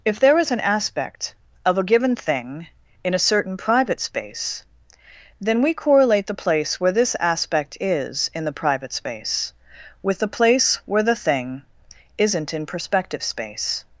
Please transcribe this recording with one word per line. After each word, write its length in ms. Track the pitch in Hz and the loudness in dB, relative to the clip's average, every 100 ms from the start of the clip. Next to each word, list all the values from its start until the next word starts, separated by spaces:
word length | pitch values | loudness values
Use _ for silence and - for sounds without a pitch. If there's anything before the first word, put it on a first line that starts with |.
If 160 | 220 208 | -2 4
there 200 | 262 320 | 6 6
is 100 | 330 | 2
an 100 | 233 | 0
aspect 720 | - 208 - - 131 - - - _ _ | 0 0 -2 -4 -6 -8 -12 -12 _ _
of 140 | 185 185 | 0 2
a 60 | |
given 320 | 185 233 254 | 4 4 4
thing 500 | 240 - 135 123 147 170 _ _ _ | 0 -2 -4 -4 -12 -14 _ _ _
in 100 | 185 | -2
a 60 | 180 | 0
certain 360 | - 208 190 | 2 0 0
private 440 | 185 - 240 247 - | -6 2 2 2 -2
space, 640 | - - 104 - - - _ _ _ _ _ - - _ | -4 -8 -10 -10 -10 -10 _ _ _ _ _ -20 -20 _
then 220 | 202 233 | -2 2
we 140 | 285 | 2
correlate 500 | 320 294 277 262 208 | 0 4 6 6 4
the 80 | 196 | 0
place 460 | 202 185 156 151 - | -4 0 0 0 0
where 120 | 180 | 0
this 240 | 196 247 - | 2 0 0
aspect 580 | 175 165 - 160 143 - | -2 -2 0 -2 -2 -6
is 520 | 196 160 127 - - | -2 -2 -2 -4 -6
in 100 | 165 | -4
the 80 | 156 | -6
private 420 | 143 151 135 135 | -2 -2 -2 -4
space 600 | - 131 110 - - - _ _ - - _ | -8 -8 -10 -6 -6 -6 _ _ -20 -20 _
with 160 | 190 190 | -4 -2
the 100 | 208 | -4
place 500 | - 233 254 - - - | 2 4 4 2 -2 -2
where 160 | 208 | 0
the 120 | 214 | 0
thing 460 | 233 170 135 127 131 _ _ _ - _ - | 0 0 -2 -4 -10 _ _ _ -20 _ -2
isn't 340 | 208 180 156 | 0 0 -4
in 140 | 156 | -6
perspective 560 | 156 175 - 190 185 135 | -6 -8 -2 -2 -2 -8
space. 640 | - - 107 107 - - - _ | -6 -8 -10 -8 -6 -6 -10 _